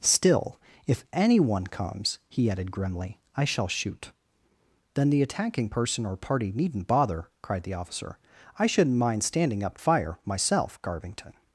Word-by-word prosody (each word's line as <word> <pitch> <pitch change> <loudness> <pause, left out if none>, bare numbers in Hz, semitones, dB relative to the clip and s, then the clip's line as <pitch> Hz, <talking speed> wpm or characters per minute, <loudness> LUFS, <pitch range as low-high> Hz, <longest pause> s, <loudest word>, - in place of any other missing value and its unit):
Still, - - +5 0.3
if - - 0
anyone 165 - +4
comes," - - -3
he 120 -3 +1
added 95 -2 -4
grimly, 95 +1 -6 0.2
"I 140 - +3
shall 140 - 0
shoot." - - -4 0.8
"Then 140 0 +4
the 145 0 +4
attacking 140 - -1
person 120 +1 -1
or 95 -3 -4
party 110 -1 -2
needn't 125 - -2
bother," 80 +1 +2
cried 95 -3 -4
the 95 +3 -7
officer. 90 -1 -8 0.4
"I 215 - +4
shouldn't 195 - +4
mind 120 -3 +1
standing 140 -11 +1
up 100 -1 -5
fire, 155 - +1
myself, 95 -1 +1
Garvington." - - -9
115 Hz, 150 wpm, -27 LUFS, 95-145 Hz, 0.8 s, Still